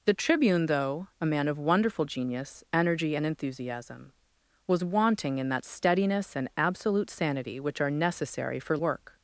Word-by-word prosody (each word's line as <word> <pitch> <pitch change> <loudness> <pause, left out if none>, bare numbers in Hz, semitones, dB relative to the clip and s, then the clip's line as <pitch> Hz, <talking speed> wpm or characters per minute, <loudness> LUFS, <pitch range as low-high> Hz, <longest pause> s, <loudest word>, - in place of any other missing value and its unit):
The 210 - +5
Tribune, 220 - +4
though 145 +4 -1
a 165 - 0
man 150 -2 +1
of 150 0 -2
wonderful 175 +3 +2
genius, 130 -1 -6
energy 165 -2 +2
and 150 +1 0
enthusiasm, 125 - -7 0.5
was 180 -1 +2
wanting 205 -7 +2
in 130 0 -2
that 130 -1 -2
steadiness 195 -1 +1
and 130 -2 -3
absolute 200 +3 +1
sanity 135 -6 -3
which 145 +1 -3
are 140 - +2
necessary 150 -3 -2
for 155 +3 -1
work. 170 - -3
155 Hz, 155 wpm, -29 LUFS, 135-180 Hz, 0.5 s, The